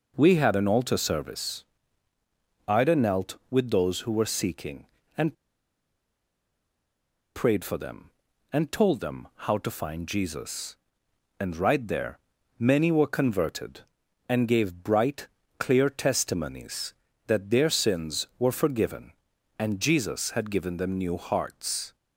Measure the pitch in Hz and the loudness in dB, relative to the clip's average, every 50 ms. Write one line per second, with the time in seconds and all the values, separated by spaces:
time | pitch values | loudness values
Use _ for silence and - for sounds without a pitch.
0 | _ _ _ - 139 180 190 160 143 113 98 98 101 101 104 120 127 - 113 92 | _ _ _ 4 6 6 6 6 4 4 4 4 4 4 2 2 2 0 -2 -2
1 | - - 85 76 69 67 - - - - - - _ _ _ _ _ _ _ _ | 0 -2 -2 -2 -4 -6 -10 -10 -10 -10 -10 -12 _ _ _ _ _ _ _ _
2 | _ _ _ _ _ _ _ _ _ _ _ _ _ - 104 113 131 151 170 151 | _ _ _ _ _ _ _ _ _ _ _ _ _ 0 2 4 4 4 4 4
3 | 120 104 95 95 92 - - _ _ _ 127 131 127 120 110 95 90 92 90 - | 4 4 2 0 -2 -4 -12 _ _ _ 0 0 0 4 2 4 4 2 0 -2
4 | - 120 110 110 110 - - - - 92 82 - - 78 71 65 - _ _ _ | -4 -2 0 0 0 0 -2 -2 -2 -4 -4 -6 -10 -12 -12 -12 -18 _ _ _
5 | _ _ _ - 156 160 - _ _ _ _ _ _ _ _ _ _ _ _ _ | _ _ _ -2 -2 -2 -2 _ _ _ _ _ _ _ _ _ _ _ _ _
6 | _ _ _ _ _ _ _ _ _ _ _ _ _ _ _ _ _ _ _ _ | _ _ _ _ _ _ _ _ _ _ _ _ _ _ _ _ _ _ _ _
7 | _ _ _ _ _ _ _ - - 123 107 95 - - - 76 76 65 58 50 | _ _ _ _ _ _ _ 0 2 2 2 2 0 -6 -8 -8 -8 -12 -14 -16
8 | - - _ _ _ _ _ _ _ _ - 147 160 143 - - 220 196 151 101 | -20 -20 _ _ _ _ _ _ _ _ -2 -2 -2 -2 0 2 2 2 2 0
9 | 85 76 67 64 62 - _ - - - 107 104 - 117 - - - 78 78 82 | -4 -8 -8 -10 -14 -18 _ -10 -2 -2 -2 -2 -2 -6 -6 -6 -8 -6 -6 -8
10 | 85 - - 101 95 85 78 65 58 - - - - - - _ _ _ _ _ | -8 -4 -2 -2 -2 -2 -6 -10 -10 -10 -10 -12 -12 -14 -16 _ _ _ _ _
11 | _ _ _ _ _ _ _ _ 101 90 82 80 92 107 143 143 120 95 85 71 | _ _ _ _ _ _ _ _ -6 -6 -2 0 2 2 2 2 0 -4 -4 -4
12 | 60 58 64 _ _ _ _ _ _ _ _ _ 117 123 139 147 160 170 165 151 | -4 -6 -10 _ _ _ _ _ _ _ _ _ 2 4 4 4 4 2 4 2
13 | 147 139 - - 139 127 98 98 82 76 - - - 62 65 - - _ _ _ | 2 2 2 0 0 0 2 0 -2 -2 -4 -8 -12 -12 -16 -20 -20 _ _ _
14 | _ _ _ _ _ - 123 123 123 110 120 117 107 92 87 87 90 104 107 104 | _ _ _ _ _ -2 0 0 2 2 2 2 2 0 -4 -8 0 2 4 4
15 | 117 139 143 - - _ _ _ _ _ _ _ - - 131 127 135 139 - - | 4 2 -2 -6 -18 _ _ _ _ _ _ _ 0 2 4 4 4 2 -2 0
16 | - 143 123 - - - 98 87 78 67 65 64 60 - - - - - _ _ | 0 0 0 0 -2 -2 -2 -4 -4 -6 -8 -12 -14 -12 -10 -10 -10 -10 _ _
17 | _ _ _ _ _ - 113 104 98 98 113 123 151 160 - - - 113 95 82 | _ _ _ _ _ 0 0 0 2 2 2 2 4 2 2 2 2 2 0 0
18 | 80 78 71 - - _ _ _ 120 127 123 - - 151 135 113 95 78 - 62 | -4 -6 -6 -8 -8 _ _ _ 0 0 2 0 -2 0 2 0 0 0 -2 -12
19 | 58 - _ _ _ _ _ _ _ _ _ - 110 110 104 95 107 139 165 151 | -14 -18 _ _ _ _ _ _ _ _ _ -4 -2 -2 -2 0 2 2 2 2
20 | 104 87 65 - - - - 117 110 107 101 92 85 90 87 85 92 92 95 95 | 0 -2 -6 -6 -8 -4 -4 -4 -4 -2 -4 -2 -2 -2 -4 -2 -2 -2 -2 -2
21 | 92 87 87 90 - - 107 92 76 64 - _ - - - - - - _ _ | -2 -2 -4 -4 -4 -4 -4 -4 -4 -6 -10 _ -8 -6 -6 -6 -8 -10 _ _
22 | _ _ _ | _ _ _